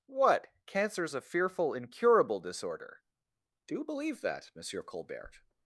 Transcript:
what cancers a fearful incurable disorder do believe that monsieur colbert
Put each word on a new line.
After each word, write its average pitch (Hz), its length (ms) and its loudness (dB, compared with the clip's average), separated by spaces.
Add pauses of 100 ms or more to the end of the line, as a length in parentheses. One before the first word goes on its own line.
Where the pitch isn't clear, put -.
what 262 420 4 (180)
cancers 196 480 -2
a 131 80 -4
fearful 175 520 0
incurable 127 680 4
disorder 87 600 -10 (680)
do - 160 -4
believe 302 380 -6
that 76 340 -4
monsieur 85 280 -10
colbert - 580 -12 (240)